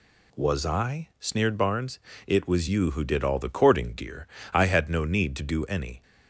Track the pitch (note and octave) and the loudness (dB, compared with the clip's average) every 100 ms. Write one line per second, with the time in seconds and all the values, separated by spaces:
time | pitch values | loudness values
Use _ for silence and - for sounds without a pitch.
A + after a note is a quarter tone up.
0 | _ _ _ - C#2+ C#2+ D#2 E2+ A#2+ D3+ | _ _ _ -2 0 0 0 0 -2 -6
1 | D#3+ _ - A2 A2 G#2 G2 A2 B2+ - | -10 _ -6 0 0 2 0 0 -6 -12
2 | - - - G2 - F2 E2 G2+ E2+ D2 | -18 -20 0 0 2 0 2 2 0 0
3 | D2 D2+ C2+ C2+ A#1+ - C#3 C#2+ A#1 A#1+ | -2 0 0 -2 -4 6 6 6 -4 -10
4 | A1+ B1 - - - E2+ F#2+ F2 D2+ E2 | -12 -14 -16 -18 -2 2 4 4 2 -2
5 | D#2 G2+ D#2 C2+ D2 D#2+ - G2 C2 B1+ | 0 0 0 -4 -4 -4 -2 -4 -6 -12
6 | _ _ | _ _